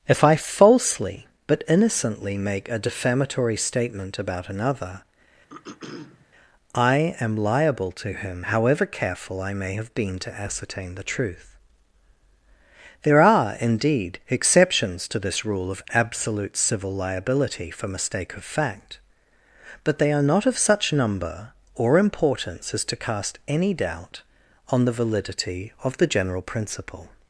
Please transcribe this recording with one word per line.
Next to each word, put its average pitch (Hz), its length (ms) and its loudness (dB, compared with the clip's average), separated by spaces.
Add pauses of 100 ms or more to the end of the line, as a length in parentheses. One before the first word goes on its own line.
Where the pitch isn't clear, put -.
If - 160 4
I 151 120 8
falsely - 920 4 (200)
but 147 200 2
innocently 120 720 2
make 101 320 -4
a 117 100 -2
defamatory 123 760 0
statement 101 600 -4
about 92 320 -6
another, 98 540 -4 (1700)
I 135 460 2
am 110 160 -2
liable 110 560 0
to 101 200 -8
him 90 320 -10
however 113 440 2
careful 95 540 -6
I 95 120 -4
may 98 220 -6
have 110 200 -8
been 95 260 -4
to - 140 -10
ascertain 95 600 -10
the 95 100 -12
truth. - 520 -6 (1500)
There 147 200 8
are, 160 380 6
indeed, 117 680 2
exceptions 117 800 2
to - 100 -4
this 95 260 -4
rule 95 260 -2
of 95 200 -8
absolute 113 680 0
civil 98 380 -2
liability 95 760 -2
for - 180 -8
mistake 92 480 -6
of 98 80 -14
fact, - 540 -4 (840)
but 151 140 0
they 147 140 4
are 147 120 2
not 156 220 4
of 254 120 2
such - 340 2
number 101 600 -2 (220)
or 123 240 4
importance 160 760 0
as - 120 -4
to - 100 -6
cast - 420 -6 (100)
any 180 260 0
doubt 87 480 -6 (460)
on 123 160 4
the 123 80 2
validity 107 800 -4 (120)
of 131 140 -4
the - 80 6
general 92 360 0
principle. - 680 -8 (200)